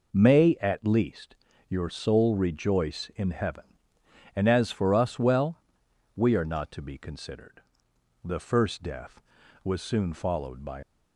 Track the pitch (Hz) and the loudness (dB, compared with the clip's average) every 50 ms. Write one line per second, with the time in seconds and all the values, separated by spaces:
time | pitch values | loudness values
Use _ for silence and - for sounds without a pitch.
0 | _ _ - 98 104 123 139 147 165 170 160 - - 98 92 - - 104 107 113 | _ _ 2 6 6 8 8 8 6 6 4 2 -2 -4 -4 -2 0 2 2 2
1 | 92 71 - - - _ - _ _ _ _ _ _ _ 95 92 87 82 - - | 2 0 -6 -16 -20 _ -20 _ _ _ _ _ _ _ -4 -4 -4 -4 -6 -6
2 | - 113 107 110 113 117 107 98 95 87 80 76 - 101 98 92 82 78 - - | -2 2 2 4 4 2 2 0 0 -2 -2 -4 -2 0 0 0 0 -2 -6 -12
3 | - - _ - 101 92 82 - 104 87 - - - _ _ _ _ _ _ _ | -16 -14 _ -6 -6 -6 -4 -4 -6 -6 -6 -10 -20 _ _ _ _ _ _ _
4 | _ _ _ - - - _ 98 98 113 120 123 117 - - - 98 95 98 110 | _ _ _ -20 -20 -10 _ 0 2 4 4 4 2 -2 -4 -2 0 2 2 2
5 | 123 - - - 120 123 127 127 143 160 165 _ _ _ _ _ _ _ _ _ | 2 0 -2 -2 0 2 2 2 0 -4 -6 _ _ _ _ _ _ _ _ _
6 | _ _ _ 98 113 123 117 92 82 80 80 78 73 - - - 73 73 69 - | _ _ _ 0 2 2 2 2 0 -2 -4 -6 -6 -8 -10 -14 -12 -12 -14 -12
7 | - - 76 - - - - - - - _ - _ _ _ _ _ _ _ _ | -12 -14 -14 -12 -14 -16 -16 -16 -18 -20 _ -20 _ _ _ _ _ _ _ _
8 | _ _ _ _ - 90 90 80 - - 123 120 113 98 - - 87 90 67 64 | _ _ _ _ -8 -6 -6 -6 -4 0 2 2 2 2 -2 -8 -10 -10 -10 -10
9 | 58 - _ - _ _ _ _ _ - _ _ _ 95 92 87 - - 123 107 | -12 -16 _ -20 _ _ _ _ _ -20 _ _ _ -4 -4 -4 -4 -2 -2 0
10 | 98 87 80 - - 92 87 78 71 65 64 65 71 71 67 67 - _ _ _ | 0 -2 -4 -4 -4 -4 -4 -4 -4 -8 -12 -12 -12 -12 -12 -14 -16 _ _ _
11 | _ _ _ | _ _ _